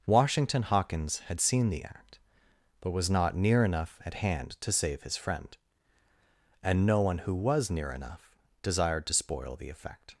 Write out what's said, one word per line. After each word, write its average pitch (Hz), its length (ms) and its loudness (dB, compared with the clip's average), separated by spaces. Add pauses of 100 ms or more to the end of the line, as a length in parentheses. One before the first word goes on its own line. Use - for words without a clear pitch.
Washington 131 560 4
Hawkins 87 640 0
had 85 120 -6
seen 123 300 2
the 82 140 -2
act, - 340 -18 (640)
but 92 80 -4
was 90 200 -2
not 87 260 2
near 110 280 4
enough 85 400 -2
at 87 120 -8
hand 85 460 -4
to - 100 -4
save 73 320 -2
his - 120 -8
friend, - 400 -8 (1080)
and 92 240 4
no 107 140 4
one 92 180 0
who 95 160 -4
was 117 340 0
near 78 220 -4
enough 65 440 -12 (280)
desired 85 440 0
to - 60 -4
spoil 65 420 -4
the 67 140 -12
effect. - 400 -16 (100)